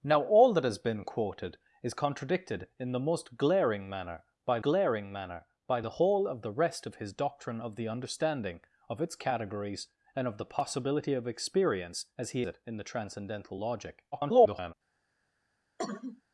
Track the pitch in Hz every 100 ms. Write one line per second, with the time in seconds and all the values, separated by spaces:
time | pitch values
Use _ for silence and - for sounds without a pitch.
0 | 139 160 - 214 254 175 127 101 120 107
1 | 95 - 104 - 92 - _ _ 123 -
2 | 143 139 135 185 - 104 110 _ 127 123
3 | 143 165 - 120 143 190 143 101 95 95
4 | 90 82 _ _ - 120 143 180 175 107
5 | 98 98 92 85 _ _ - 123 113 -
6 | 180 202 196 127 107 107 165 - 117 -
7 | 104 - 143 - - 113 120 104 113 117
8 | 123 - 156 143 98 82 _ _ _ 113
9 | 170 - - 117 104 104 101 98 - _
10 | _ - 127 104 110 - - 139 127 147
11 | 143 131 120 113 - 190 180 98 85 85
12 | - - 110 127 120 - - 110 - 120
13 | 101 - 98 107 - 95 110 113 87 -
14 | _ 139 143 247 226 - 87 - _ _
15 | _ _ _ _ _ _ _ _ - 202
16 | 254 220 _